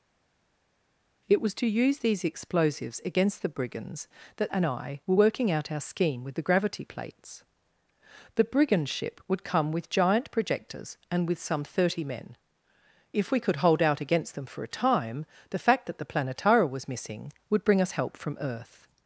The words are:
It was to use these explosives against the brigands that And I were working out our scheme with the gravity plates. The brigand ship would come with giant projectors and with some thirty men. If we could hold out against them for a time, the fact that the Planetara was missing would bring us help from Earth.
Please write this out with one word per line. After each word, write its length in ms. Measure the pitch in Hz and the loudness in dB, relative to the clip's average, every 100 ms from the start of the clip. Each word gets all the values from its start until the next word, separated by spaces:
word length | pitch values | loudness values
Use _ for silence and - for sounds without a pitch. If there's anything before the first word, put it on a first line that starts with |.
| _ _ _ _ _ _ _ _ _ _ _ _ _ | _ _ _ _ _ _ _ _ _ _ _ _ _
It 120 | 202 | 2
was 140 | 220 - | 2 -2
to 100 | 233 | -2
use 340 | 214 262 277 | 2 2 2
these 240 | 226 202 | 0 0
explosives 760 | 165 - - 180 160 143 123 - - | -2 -6 -2 2 2 0 -10 -8 -4
against 360 | 185 196 - | 2 0 0
the 60 | 175 | -6
brigands 600 | 147 123 113 113 147 - - - - | -4 -6 -6 -10 -12 -14 -20 -20 -6
that 160 | 214 | -4
And 160 | 190 165 | 0 0
I 340 | 120 131 143 - | -2 -6 -10 0
were 80 | |
working 380 | 185 214 - 233 | 4 4 4 0
out 200 | 156 - | 0 -2
our 120 | 151 | -8
scheme 420 | - - 175 123 | -8 0 0 0
with 100 | 131 | -6
the 80 | 131 | -6
gravity 420 | 151 185 202 - | 2 2 2 -6
plates. 600 | - - - _ - - _ _ _ _ _ _ - - - - | -12 -10 -12 _ -20 -20 _ _ _ _ _ _ -20 -20 -6 0
The 80 | |
brigand 440 | 220 269 294 185 139 | 2 4 4 2 0
ship 320 | - - - - | -4 -8 -10 -6
would 160 | 185 | -4
come 280 | - - 147 | 0 0 0
with 180 | 160 - | -2 -2
giant 400 | - 180 214 302 | 0 2 2 0
projectors 680 | - 208 139 - - - - _ | -4 -2 -4 -4 -14 -14 -18 _
and 180 | 175 170 | -2 0
with 120 | 175 | -4
some 240 | - 151 | -2 -4
thirty 400 | 147 - 175 170 | -2 0 0 0
men. 320 | 139 123 - 123 _ _ _ _ _ _ _ | -6 -8 -10 -20 _ _ _ _ _ _ _
If 180 | 214 196 | -2 0
we 100 | 254 | 0
could 180 | - 147 | 0 4
hold 240 | 175 160 | 4 6
out 180 | 160 143 | 4 2
against 340 | 143 165 143 | 0 0 0
them 120 | - 131 | -10 -12
for 180 | - | -10
a 40 | - | -10
time, 580 | - 254 214 113 127 156 - _ | -2 2 2 0 -8 -10 -16 _
the 80 | 185 | 0
fact 280 | - 262 - | 2 2 0
that 120 | - | -10
the 80 | 143 | -4
Planetara 600 | 156 131 131 202 233 156 | -2 -2 0 4 4 4
was 220 | 131 - | -2 -8
missing 460 | 123 - 110 135 - _ | -10 -8 -10 -12 -16 _
would 140 | 208 | 2
bring 180 | - 196 | 4 4
us 100 | 180 | 4
help 240 | - 127 - | 0 -4 -4
from 220 | 151 143 | -8 -6
Earth. 480 | 143 117 113 - _ _ | -6 -6 -12 -20 _ _